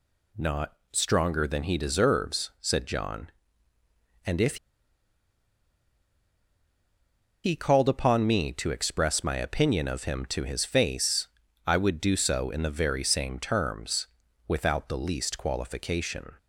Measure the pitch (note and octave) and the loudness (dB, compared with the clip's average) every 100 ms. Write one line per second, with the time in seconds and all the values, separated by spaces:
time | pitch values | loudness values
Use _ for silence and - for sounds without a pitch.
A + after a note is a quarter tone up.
0 | _ _ _ G#2 E2 D2 C#2+ _ _ - | _ _ _ -4 -2 0 -4 _ _ -4
1 | - F#2+ E2+ D#2 D2 D2 D#2+ E2 C#2+ D#2 | 2 2 4 2 0 0 0 0 0 4
2 | B2 E2 G1+ - - _ - D#2 B1 C2 | 4 4 -2 -6 -8 _ -2 -2 -2 -6
3 | G1+ G#1+ - _ _ _ _ _ _ _ | -6 -8 -12 _ _ _ _ _ _ _
4 | _ _ - F2 A#2+ - _ _ _ _ | _ _ -4 0 0 0 _ _ _ _
5 | _ _ _ _ _ _ _ _ _ _ | _ _ _ _ _ _ _ _ _ _
6 | _ _ _ _ _ _ _ _ _ _ | _ _ _ _ _ _ _ _ _ _
7 | _ _ _ _ G3 D#3+ - C#3 C3+ C3 | _ _ _ _ -4 -2 4 6 6 4
8 | C3 A#2 A2 A2 C#2+ C2 E2+ C2+ - - | 4 4 4 2 0 -4 -4 -2 -4 0
9 | D#2 - D#2+ C2 B1 - D3+ F#2+ C2+ C2 | 0 0 -2 -4 -4 2 2 2 0 -4
10 | - C2+ C2+ - C#2 C2 - C3 F2+ C2 | -4 -4 -4 -6 -4 -4 0 0 0 0
11 | - - - _ _ _ - F2 G2+ D#2+ | -2 -2 -6 _ _ _ 0 4 4 2
12 | G2 F#2+ - C2 C2 D2 D#2+ D2+ D2+ C2 | 2 2 2 0 -2 -2 -2 0 0 0
13 | C2+ - C2 C2 - A2 C#2 G#1+ A1 - | 0 0 -2 -8 -2 0 0 -6 -6 -6
14 | - _ _ _ - F2+ E2+ D2 - C#2 | -6 _ _ _ -4 0 2 0 -2 -4
15 | D2+ D2 - - D#2 B1 B1+ C#2 - F2 | -2 -2 -4 -4 -4 -4 -6 -8 -4 -4
16 | - - G1+ - | -4 -8 -12 -20